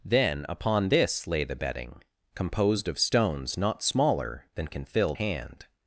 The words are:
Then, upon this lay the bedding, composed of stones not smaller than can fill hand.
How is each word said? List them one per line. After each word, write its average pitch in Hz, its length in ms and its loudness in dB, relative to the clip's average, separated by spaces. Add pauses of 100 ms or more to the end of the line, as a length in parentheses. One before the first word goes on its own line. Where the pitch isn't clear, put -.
Then, 95 460 2
upon 104 400 0
this - 380 2
lay 80 160 0
the 67 120 -4
bedding, 62 460 -6 (320)
composed 104 540 0
of 78 100 -4
stones 80 600 0
not 101 260 -2
smaller 76 720 0
than 80 120 -4
can 71 180 -8
fill 92 280 0
hand. 73 540 -6 (200)